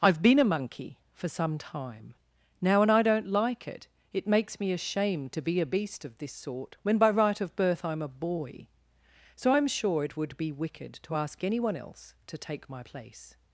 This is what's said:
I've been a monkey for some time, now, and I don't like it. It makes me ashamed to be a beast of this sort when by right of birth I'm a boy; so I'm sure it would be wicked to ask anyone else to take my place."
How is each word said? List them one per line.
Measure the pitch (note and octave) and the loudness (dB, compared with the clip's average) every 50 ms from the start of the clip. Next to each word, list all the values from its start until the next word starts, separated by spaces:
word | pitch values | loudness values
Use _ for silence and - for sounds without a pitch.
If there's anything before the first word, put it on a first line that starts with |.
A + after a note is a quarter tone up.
| - | 6
I've | G3+ F3 D#3 E3+ | 6 4 8 6
been | A#3+ C4 C#4+ | 6 8 8
a | C#4 | 6
monkey | G#3+ E3+ D3 C3 A#2+ - - C3+ - - _ _ _ _ | 4 2 0 -2 -6 -8 -12 -12 -12 -14 _ _ _ _
for | - - | -8 -8
some | E3+ - - E3 D#3+ D#3 D3+ | -8 -2 -2 -2 -2 -2 -6
time, | - - - D3+ C3+ B2+ A2 A2 A2 A#2+ - _ _ _ _ _ _ _ _ _ | -8 -8 -8 -8 -8 -8 -10 -14 -16 -18 -20 _ _ _ _ _ _ _ _ _
now, | F#3 F#3 G3 G3+ | 2 4 4 6
and | G#3 G#3+ | 6 6
I | G#3+ A3 A3+ | 6 6 6
don't | A3+ G#3+ A3 - | 4 2 2 0
like | F#3+ G3 G3+ A3 B3 A#3+ _ - | 0 0 0 0 0 -4 _ -10
it. | - - - - _ _ _ _ _ | -12 -12 -12 -16 _ _ _ _ _
It | - E3 - | -6 -4 0
makes | G#3+ G#3 G#3+ A3 - - - | 2 2 2 0 -2 -8 -4
me | G3+ F#3+ | -2 -2
ashamed | F3+ E3+ - - - G3 G3+ G#3 F#3+ D3+ C3+ B2+ - | -2 -4 -4 -6 -4 -2 -2 0 -2 -4 -6 -6 -8
to | E3 C3+ | -4 -4
be | E3+ F3 F3+ | -2 0 0
a | E3 | 0
beast | C3 D3+ G3 G#3+ G3+ - - - | 0 -2 -4 -4 -4 -10 -12 -14
of | C3 A2+ | -14 -12
this | _ D3+ C#3+ - | _ -12 -12 -12
sort | - - C#3+ B2 B2+ C3 _ - _ | -12 -10 -10 -8 -8 -10 _ -16 _
when | _ G3+ A3 | _ 0 4
by | G#3+ A3 A3 | 6 6 6
right | G3+ G#3+ G#3+ G#3 G3+ - | 6 4 2 2 2 -2
of | G3+ E3+ _ | -6 -6 _
birth | - F#3+ F3+ F3 - - | 0 2 2 2 0 -2
I'm | E3 D#3 D#3+ | -6 -4 -4
a | D#3 | -6
boy; | C#3 C3 C3 E3 E3+ F3 E3 D3 A#2+ - - - _ _ _ _ _ _ _ _ _ _ _ - - _ | -8 -6 -6 -4 -4 -2 -4 -4 -8 -10 -16 -18 _ _ _ _ _ _ _ _ _ _ _ -20 -20 _
so | - - B3+ | 0 2 4
I'm | C4+ D4 D4 | 4 4 4
sure | C4+ - - - G3+ F3 D3+ D3 | 2 0 0 0 0 2 0 0
it | C#3+ - | -2 -2
would | D#3 D#3 C#3 C3 | -4 -4 -4 -4
be | - D#3+ D#3 | -6 -4 -4
wicked | C#3+ C#3 D#3+ D#3+ - - - - B2 - | -2 -4 -6 -6 -6 -12 -14 -14 -14 -18
to | - - D#3+ | -10 -4 -2
ask | D3+ D3+ D3 - _ - | -2 -2 -4 -4 _ -2
anyone | F#3+ A3 A#3+ A#3 A3+ G3 | -2 0 0 0 -2 -2
else | C3+ A2+ - - - - - _ _ _ | -4 -8 -12 -16 -18 -20 -20 _ _ _
to | - - | -12 -12
take | D3+ - - D3+ C#3+ - - | -12 -8 -8 -10 -10 -10 -12
my | C#3 B2+ | -12 -12
place." | A#2+ - - C3+ A2+ A2 - - - - - _ _ _ | -12 -12 -14 -14 -14 -14 -20 -20 -20 -20 -20 _ _ _